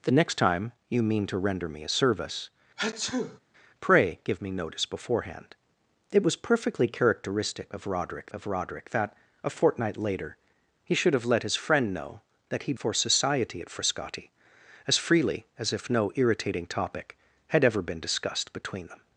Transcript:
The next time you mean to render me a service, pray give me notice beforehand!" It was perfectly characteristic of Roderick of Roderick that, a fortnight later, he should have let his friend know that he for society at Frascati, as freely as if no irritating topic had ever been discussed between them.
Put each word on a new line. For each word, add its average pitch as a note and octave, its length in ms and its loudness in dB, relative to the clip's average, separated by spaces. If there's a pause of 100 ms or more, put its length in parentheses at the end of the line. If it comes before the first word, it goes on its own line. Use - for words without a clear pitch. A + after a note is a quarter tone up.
The - 80 2
next D3 240 4
time F#2+ 360 2 (180)
you A#2+ 140 2
mean G#2+ 240 2
to G2+ 100 -4
render F2+ 320 0
me D2+ 140 -12
a D2+ 60 -8
service, - 600 0 (1300)
pray B2+ 460 4
give G#2+ 180 -2
me G2 80 -6
notice F2+ 340 -4
beforehand!" F#2+ 720 -6 (560)
It G3+ 140 4
was D#3+ 100 2
perfectly A3+ 540 0
characteristic G#2 840 0
of G2+ 140 -10
Roderick F2 460 -4
of G#2 140 -10
Roderick F2+ 440 -6
that, G#2+ 240 -2 (280)
a D3+ 60 -4
fortnight A#2 480 2
later, G2 400 -4 (480)
he F3+ 100 0
should E3 200 4
have A#2+ 100 0
let A#2 180 4
his G#2+ 140 -2
friend B2+ 380 2
know D2 260 -8 (300)
that B2 140 -4
he C#3+ 100 -2
for A2+ 180 -2
society B2 680 0
at - 80 -12
Frascati, - 640 -6 (540)
as C#3 120 2
freely C#3 480 2 (120)
as A#2 140 -4
if - 180 -6
no A2 280 4
irritating G2+ 500 0
topic - 480 -6 (320)
had D3+ 160 4
ever G#2+ 180 4
been E2+ 200 -6
discussed - 500 -4
between - 360 -8
them. - 120 -18 (180)